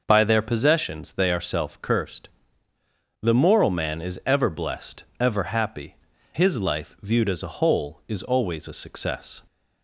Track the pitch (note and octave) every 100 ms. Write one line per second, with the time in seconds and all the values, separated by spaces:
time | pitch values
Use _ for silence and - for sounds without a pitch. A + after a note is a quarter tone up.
0 | - G#2+ G#2+ A2 A2 A2+ C#3 D#3+ - D#2
1 | D2+ - F#2 F2 - F2 D2+ - - A2
2 | D#2 - - _ _ _ _ _ _ _
3 | _ _ A2+ A#2+ E3 G#3+ B2+ F2 D#2 D#2
4 | F2 F2+ - C#3 A#2+ D#2+ D#2 C2 - -
5 | - _ B2 G#2 F#2 A2+ G#2+ - D2 _
6 | _ _ _ - F#3+ C#3+ F2+ D#2 D#2+ -
7 | G2+ A#2 G2+ F2+ E2+ - E3 G2+ D2 -
8 | - G#2+ - B2+ G2 D#2+ D#2+ D2 D#2 -
9 | F2 C2+ - - _ _ _ _